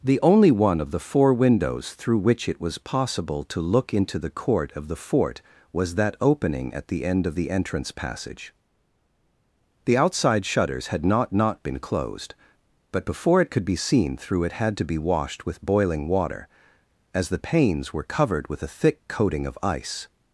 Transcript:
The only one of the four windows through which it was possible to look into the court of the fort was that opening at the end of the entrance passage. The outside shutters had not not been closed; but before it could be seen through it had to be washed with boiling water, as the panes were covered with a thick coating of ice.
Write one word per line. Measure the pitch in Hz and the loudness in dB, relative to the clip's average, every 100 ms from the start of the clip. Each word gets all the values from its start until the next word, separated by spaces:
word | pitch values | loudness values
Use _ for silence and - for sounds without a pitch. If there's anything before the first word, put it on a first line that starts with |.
The | 127 135 | 2 4
only | 156 214 202 | 6 8 8
one | 104 104 82 | 6 4 2
of | 71 | -2
the | 85 | -6
four | - 143 135 | -2 4 4
windows | 123 127 110 67 62 - | 6 4 4 2 -4 -10
through | - - 113 | -8 0 2
which | 95 117 - | 2 0 -2
it | 80 | -4
was | 85 - | -6 -6
possible | - 135 131 - 80 73 | -4 -4 -2 -4 -4 -6
to | 73 - | -6 -4
look | 82 117 - | 0 0 0
into | 107 95 92 | -2 0 -2
the | 78 | -6
court | - - 104 73 | -6 -2 -2 -2
of | 76 76 | -10 -10
the | |
fort | 80 - 147 76 58 _ _ _ | -10 -2 0 0 -4 _ _ _
was | 80 90 | -4 -2
that | 85 104 - | 0 -2 2
opening | 135 147 90 67 64 | 0 2 0 -2 -6
at | 71 - | -10 -6
the | 85 | -4
end | 78 92 87 | 0 0 0
of | 80 | -4
the | 80 | -2
entrance | 95 90 76 69 | -2 -2 -4 -6
passage. | - 64 57 - - - _ _ _ _ _ _ _ _ _ _ _ _ _ | -8 -8 -8 -12 -14 -18 _ _ _ _ _ _ _ _ _ _ _ _ _
The | - 120 | 0 2
outside | 170 - 139 107 - | 2 2 2 2 0
shutters | 135 85 65 - | 0 0 -2 -4
had | 85 | 0
not | 87 110 120 | 2 2 2
not | 95 110 - | 2 0 -2
been | 71 65 | -8 -8
closed; | - 92 60 50 - - _ _ _ _ _ | -4 -4 -4 -8 -14 -18 _ _ _ _ _
but | 95 - | -6 -4
before | 87 170 185 | -2 2 4
it | 175 | 2
could | 120 92 | -2 -2
be | 87 | -2
seen | - 139 73 65 | 2 2 2 -4
through | - 92 85 | -2 0 0
it | |
had | - 110 104 | -2 -4 -2
to | 78 | -4
be | 80 | -2
washed | 80 85 71 - - | 0 0 -2 -8 -10
with | 80 | -8
boiling | - 101 95 76 76 | 0 2 2 0 0
water, | 95 82 - - _ _ _ _ _ _ | 0 -2 -6 -14 _ _ _ _ _ _
as | 92 90 | -4 -2
the | 90 | -4
panes | - 165 123 76 65 | 0 2 4 2 -4
were | 78 | -8
covered | - - 143 78 64 | -6 -2 0 0 -4
with | 76 | -8
a | 78 | -8
thick | - 160 - - | 0 0 0 -12
coating | - 101 76 69 | 0 0 0 -6
of | - | -4
ice. | 95 71 - - - _ _ | -4 -4 -8 -12 -14 _ _